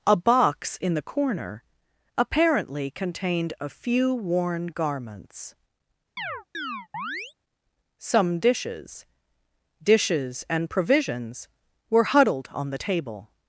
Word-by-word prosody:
A 210 - +8
box 235 - +3
in 180 -2 0
the 155 - -2
corner 285 -2 -3 0.5
apparently 280 - +2
contained 175 0 -3
a 145 - -5
few 255 - 0
worn 175 -5 -1
garments. 140 - -6 2.5
Some 175 -7 +2
dishes 245 +6 -1 0.8
dishes 155 - +3
and 165 0 0
provisions 165 - 0 0.4
were 230 0 +6
huddled 265 - +4
on 140 -1 -5
the 135 - -5
table. 115 - -4
175 Hz, 95 wpm, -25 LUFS, 140-230 Hz, 2.5 s, A